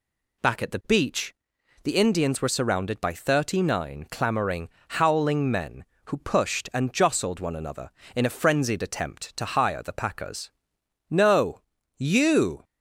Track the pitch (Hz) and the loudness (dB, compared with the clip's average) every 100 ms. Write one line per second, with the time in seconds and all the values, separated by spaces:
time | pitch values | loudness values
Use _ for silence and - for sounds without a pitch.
0 | _ _ _ _ 131 117 - 95 - 214 | _ _ _ _ 0 0 -6 -6 2 2
1 | 131 - - _ _ _ _ _ 147 175 | 2 -4 -8 _ _ _ _ _ -2 2
2 | 226 175 139 135 131 - 120 95 95 107 | 4 4 2 2 -2 0 0 0 -2 -2
3 | 87 85 - 139 151 185 180 101 76 71 | -4 -4 0 0 2 0 2 0 -2 -10
4 | 78 - 120 110 98 87 82 _ _ - | -12 -4 -2 0 -2 -4 -8 _ _ 0
5 | 160 156 151 147 139 107 73 62 - _ | 2 4 2 2 0 0 -2 -12 -20 _
6 | - 143 - 180 101 - - 127 127 - | -10 -8 0 0 0 -4 -4 -2 -2 2
7 | 180 - 95 87 87 82 78 71 65 _ | 2 2 -4 -4 -6 -4 -8 -10 -14 _
8 | - - 123 - 165 151 123 104 92 - | -8 -2 -2 2 2 4 0 -2 -4 -4
9 | 76 - - - 110 143 117 71 67 - | -8 -8 -14 -10 -2 0 0 -2 -8 -6
10 | 104 - - - - _ _ _ _ _ | -6 -6 -10 -10 -14 _ _ _ _ _
11 | _ 160 208 190 98 - _ _ _ _ | _ 2 6 4 2 -4 _ _ _ _
12 | 135 220 311 285 104 71 _ _ | 0 4 4 4 2 -2 _ _